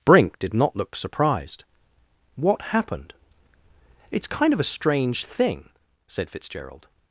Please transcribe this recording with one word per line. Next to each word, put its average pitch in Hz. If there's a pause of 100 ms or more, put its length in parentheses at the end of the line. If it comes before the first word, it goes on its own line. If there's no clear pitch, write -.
Brink 156
did -
not 123
look 98
surprised. 127 (720)
"What -
happened?" 85 (960)
"It's -
kind -
of 233
a -
strange 139
thing," 135 (380)
said 87
Fitzgerald. 69 (220)